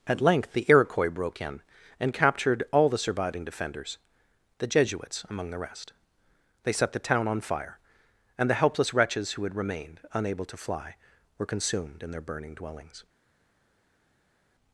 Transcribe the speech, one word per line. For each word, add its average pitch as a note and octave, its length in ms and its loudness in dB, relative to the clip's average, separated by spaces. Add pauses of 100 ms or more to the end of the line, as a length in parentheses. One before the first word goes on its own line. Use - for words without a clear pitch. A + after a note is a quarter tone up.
At B2+ 140 0
length D3 320 4
the A#2 140 0
Iroquois A#2+ 420 6
broke E2+ 320 -4
in, C#2+ 200 -8 (380)
and B2+ 140 0
captured C#3 580 2
all D3 180 6
the A#2+ 80 0
surviving F2+ 480 -2
defenders, D2 540 -8 (580)
the B2 100 -4
Jesuits A2+ 640 2
among F#2 220 -6
the F2 80 -6
rest. - 340 -10 (720)
They A#2 100 0
set A2+ 200 2
the A#2+ 60 -4
town A#2 280 2
on A2 120 0
fire; D2 400 -6 (560)
and B2+ 140 2
the B2+ 80 2
helpless D3 380 2
wretches A2+ 380 2
who G#2 100 -6
had G2 120 -4
remained, E2 460 -6 (100)
unable G2+ 340 -2
to - 120 -14
fly, D#2 380 -8 (420)
were G#2+ 80 -2
consumed F2+ 580 -4
in E2+ 100 -8
their E2 100 -8
burning D#2 340 -10
dwellings. D#2 480 -12 (1700)